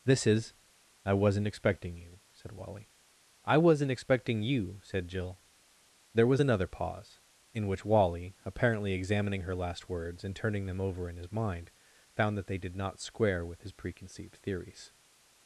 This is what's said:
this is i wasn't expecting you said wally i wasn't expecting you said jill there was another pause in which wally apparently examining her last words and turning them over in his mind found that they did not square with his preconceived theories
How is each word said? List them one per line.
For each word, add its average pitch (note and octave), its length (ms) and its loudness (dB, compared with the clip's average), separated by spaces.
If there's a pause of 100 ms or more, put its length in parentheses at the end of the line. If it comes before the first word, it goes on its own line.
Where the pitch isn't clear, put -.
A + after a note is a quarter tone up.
this A#2+ 220 2
is A2 280 2 (520)
i G2 80 2
wasn't G2+ 320 4
expecting F#2+ 500 -2
you F2 260 -20 (100)
said - 220 -16
wally G2 340 -14 (580)
i C3 140 6
wasn't D3 320 6
expecting B2 500 2
you G#2+ 400 -2
said F#2 260 -4
jill F2+ 340 -8 (720)
there A2+ 140 6
was C3 160 4
another A2+ 300 4
pause F2+ 500 -8 (340)
in G#2+ 140 -2
which F#2+ 180 -2
wally F#2+ 600 2
apparently G#2 480 0
examining G2 480 0
her F2+ 160 -4
last F2 320 -6
words F2 340 -6
and G2 140 -6
turning G#2 300 -2
them F#2 140 -6
over F2+ 280 -4
in F2 80 -12
his F2 160 -12
mind F#2+ 400 -4 (420)
found G#2+ 240 0
that F#2 80 -8
they F#2+ 120 -4
did F#2 180 -8
not G2 240 -6
square F#2 440 0
with E2+ 180 -12
his F#2+ 100 -12
preconceived - 640 -12
theories - 560 -8 (540)